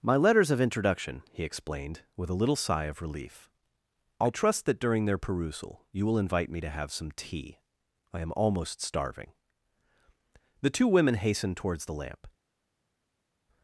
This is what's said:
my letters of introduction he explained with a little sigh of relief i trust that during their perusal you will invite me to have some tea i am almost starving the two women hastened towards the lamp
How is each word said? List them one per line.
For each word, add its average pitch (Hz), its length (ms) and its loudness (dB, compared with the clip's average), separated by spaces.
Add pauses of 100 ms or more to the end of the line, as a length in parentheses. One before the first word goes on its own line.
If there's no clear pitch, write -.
my 127 140 4
letters 196 320 6
of 135 100 4
introduction 98 600 0 (100)
he - 120 -6
explained 73 580 -8 (160)
with 87 100 -4
a 90 120 -2
little 127 160 2
sigh 78 300 -2
of 76 180 -8
relief 73 480 -10 (680)
i 117 120 2
trust - 340 0
that 127 140 0
during 113 260 2
their 101 140 2
perusal - 720 -6
you 98 160 0
will 113 100 2
invite 90 320 0
me 85 100 -6
to 78 120 -6
have 73 200 -6
some 78 200 -8
tea - 480 -10 (520)
i 87 100 -6
am 82 140 -4
almost 101 460 0
starving 65 520 -6 (1300)
the 139 100 2
two 254 160 2
women 170 260 6
hastened 101 420 0
towards 87 300 -4
the 82 80 -8
lamp 73 340 -10 (1400)